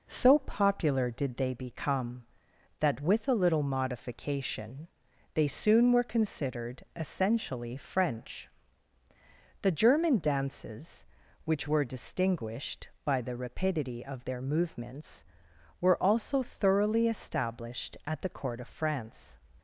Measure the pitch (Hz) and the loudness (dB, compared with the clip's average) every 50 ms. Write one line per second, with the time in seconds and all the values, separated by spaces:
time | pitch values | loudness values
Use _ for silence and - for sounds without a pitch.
0 | _ _ - - - 254 285 294 - - - - 202 202 196 - - 143 135 131 | _ _ -10 4 6 8 8 8 4 -2 0 2 2 2 2 2 0 0 2 2
1 | 127 123 117 - 143 131 120 - 135 131 127 - 131 123 - - - 147 139 131 | 0 0 0 -2 -4 -4 0 -2 -2 -2 -2 -4 -8 -10 -8 -4 -2 0 0 0
2 | 123 120 123 127 120 _ _ _ _ _ _ _ _ _ _ _ - 147 127 - | 0 -4 -6 -10 -14 _ _ _ _ _ _ _ _ _ _ _ 0 0 0 0
3 | 143 160 208 226 - - 254 214 180 175 160 151 143 139 135 131 131 123 123 - | 2 2 2 2 2 0 2 4 4 4 4 4 2 0 0 0 0 -2 -2 -6
4 | - 127 120 - - 147 143 139 135 - - - 107 104 127 139 160 - _ _ | -6 -10 -10 -6 -4 -4 -4 -2 -4 -6 -6 -6 -8 -10 -10 -12 -14 -16 _ _
5 | _ _ _ _ _ _ _ 156 151 143 - - - 214 214 233 240 247 240 240 | _ _ _ _ _ _ _ 0 2 2 0 0 4 4 6 6 6 6 4 4
6 | 240 - - 233 220 - - - 156 131 - 120 117 120 127 - - _ _ - | 2 2 2 0 0 0 -2 -4 -4 -4 -4 -4 -6 -6 -8 -10 -16 _ _ -8
7 | 156 - - - 185 202 233 220 - - 135 120 120 117 120 139 - - - 185 | -6 -6 0 0 2 2 2 0 0 -4 -4 -4 -4 -6 -6 -8 -10 -4 0 0
8 | 185 156 117 110 - - - - - - _ _ _ _ _ _ _ _ _ _ | 0 2 0 -4 -8 -12 -14 -14 -14 -18 _ _ _ _ _ _ _ _ _ _
9 | _ _ _ _ _ - - - - _ _ - - 196 165 - 208 233 277 311 | _ _ _ _ _ -20 -20 -20 -20 _ _ -2 0 0 2 4 4 6 6 6
10 | 339 330 277 185 - 151 143 139 139 135 - - - 117 110 113 160 - - - | 4 2 2 2 2 2 0 2 0 -2 -4 -8 -10 -10 -10 -10 -10 -12 -14 -16
11 | - - - _ _ _ - _ - 160 160 151 - 147 151 151 143 120 131 123 | -16 -20 -20 _ _ _ -20 _ -2 -2 -2 -2 0 0 0 0 0 -2 -4 -8
12 | - - - - 185 190 185 156 117 110 113 135 - - - _ - - - _ | -8 -6 -2 0 2 2 2 0 -2 -6 -6 -6 -6 -8 -8 _ -12 -18 -18 _
13 | _ - 139 131 117 127 123 120 127 123 _ - 190 190 180 165 131 131 120 120 | _ 0 0 0 0 -4 -4 -4 -6 -6 _ 0 0 2 2 0 -2 -2 -6 -8
14 | 113 139 135 123 - - 127 123 131 135 147 160 175 165 - - 117 113 120 143 | -8 -8 -10 -6 -6 -6 -6 -4 -2 -2 0 0 0 -2 -4 -8 -8 -8 -10 -10
15 | - - - - - - - - - - - - - - - _ 175 185 180 - | -10 -12 -14 -14 -16 -20 -20 -20 -20 -20 -20 -20 -20 -20 -10 _ 2 2 2 4
16 | - 190 214 233 - - - 269 247 - - - - 190 196 202 208 214 214 233 | 4 2 2 2 0 0 -2 -2 -2 -2 -4 0 2 4 4 4 2 2 2 2
17 | 233 233 220 - - - - 147 123 113 117 - 117 117 117 - - - - - | 2 2 0 -2 -6 -4 -2 -2 -2 -2 -4 -6 -10 -8 -8 -8 -8 -8 -10 -10
18 | - 147 156 - - 180 - - - 127 120 117 120 - - - 156 156 151 131 | -6 -6 -4 -4 -4 -6 -6 -4 -6 -4 -4 -6 -10 -12 -6 -2 -2 -2 0 -2
19 | 110 110 - - - - - - - - - - | -4 -8 -12 -14 -14 -14 -16 -18 -20 -20 -20 -20